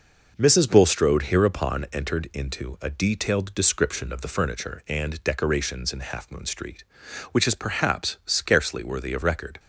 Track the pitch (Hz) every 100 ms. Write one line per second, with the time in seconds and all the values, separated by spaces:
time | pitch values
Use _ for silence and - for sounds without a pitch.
0 | _ _ _ - 139 180 143 107 90 -
1 | 76 76 71 90 101 - 65 67 71 73
2 | 71 82 80 71 69 - 64 64 73 71
3 | 98 107 - 101 95 - - - 71 -
4 | 64 62 78 - 73 60 - - - 76
5 | 76 78 - 69 78 73 - 65 60 67
6 | 64 60 - 64 - - - - - _
7 | - - - 120 120 - 110 - 127 -
8 | - - - - - 85 - 58 58 65
9 | 64 65 82 82 - -